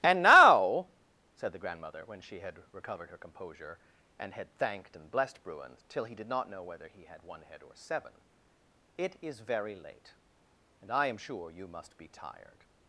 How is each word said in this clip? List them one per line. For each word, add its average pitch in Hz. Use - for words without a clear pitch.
"And 185
now," 143
said 101
the 92
grandmother, 82
when 101
she 95
had 90
recovered 90
her 87
composure, 82
and 98
had 107
thanked 101
and 80
blessed 131
Bruin 69
till 123
he 117
did 107
not 127
know 95
whether 85
he 87
had 80
one 82
head 76
or -
seven, -
"it 185
is 139
very 107
late, -
and 101
I 139
am 113
sure 90
you 92
must 85
be 80
tired. -